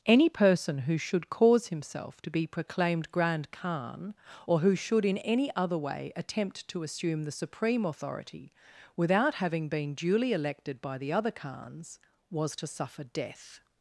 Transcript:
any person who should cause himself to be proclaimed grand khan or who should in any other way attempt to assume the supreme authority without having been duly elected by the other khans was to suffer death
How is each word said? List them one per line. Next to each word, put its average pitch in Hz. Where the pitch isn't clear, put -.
any 262
person 180
who 151
should -
cause 233
himself -
to 165
be 160
proclaimed 170
grand 165
khan 160
or 165
who 185
should 220
in 196
any 262
other 180
way 143
attempt -
to 175
assume 156
the 147
supreme 226
authority -
without 190
having 160
been 147
duly 208
elected 147
by 135
the 139
other 214
khans 127
was 156
to -
suffer -
death -